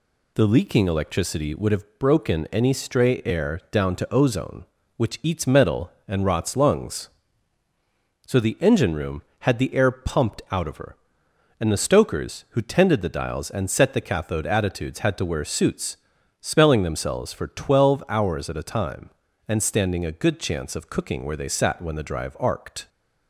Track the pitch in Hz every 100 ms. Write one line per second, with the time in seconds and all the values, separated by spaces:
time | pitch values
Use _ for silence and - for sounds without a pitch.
0 | _ _ _ - 107 123 202 123 92 78
1 | 73 - 90 80 76 76 104 101 - _
2 | 135 156 - 82 - 107 127 135 - 127
3 | 123 127 - 85 73 82 _ 107 95 90
4 | - 120 143 95 - - - _ _ -
5 | 113 - 156 165 - 139 113 62 - _
6 | - 98 95 85 - 123 143 78 62 -
7 | - _ _ _ _ _ _ _ _ _
8 | _ _ - 131 110 - 190 233 107 78
9 | 69 71 _ _ - 117 131 127 131 123
10 | - - 113 - - 95 78 - - -
11 | _ _ _ _ _ _ 110 101 - 196
12 | 220 78 64 - _ 120 - - 190 135
13 | 87 71 64 64 - 98 95 - 135 123
14 | - 90 - 82 78 107 101 - 73 -
15 | 107 95 87 80 73 - 190 - - -
16 | _ _ _ _ - - 156 120 87 78
17 | 73 62 62 - - - - 135 139 139
18 | - 107 101 73 - 78 - 117 78 -
19 | - _ _ _ - 107 - 113 92 87
20 | 85 80 170 156 - 73 65 80 - -
21 | - 65 67 76 69 - 107 - 85 78
22 | 73 65 65 - 123 - - - - _
23 | _ _